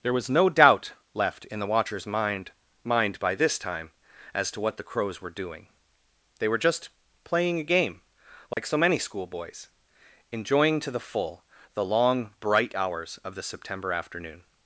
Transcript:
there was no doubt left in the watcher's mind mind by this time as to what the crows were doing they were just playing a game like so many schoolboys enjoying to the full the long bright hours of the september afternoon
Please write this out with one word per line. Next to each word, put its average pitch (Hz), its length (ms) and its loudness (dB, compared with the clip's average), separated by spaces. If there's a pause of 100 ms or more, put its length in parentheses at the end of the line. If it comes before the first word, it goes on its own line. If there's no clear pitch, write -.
there 123 100 0
was 123 160 -2
no 170 200 4
doubt 147 440 8 (200)
left 98 320 -2
in 107 140 -8
the 101 80 -4
watcher's 107 400 0
mind 104 440 -4 (320)
mind 117 360 0
by 95 160 0
this 147 240 0
time 82 320 -8 (420)
as 98 180 -4
to 104 100 -8
what 107 160 -2
the 104 60 -12
crows 101 380 -4
were 92 80 -10
doing 87 380 -10 (720)
they 110 80 2
were 110 100 2
just 160 320 0 (340)
playing 175 360 0
a 151 100 -8
game 151 320 0 (480)
like - 160 -6
so - 120 -2
many 165 200 4
schoolboys 87 680 -8 (640)
enjoying 147 480 2
to 147 120 -6
the 120 80 -4
full 87 440 -6 (320)
the 104 100 0
long 117 540 2
bright 107 340 2
hours 90 500 -4
of 95 120 -10
the 92 80 -8
september 95 500 -6
afternoon 85 500 -8 (220)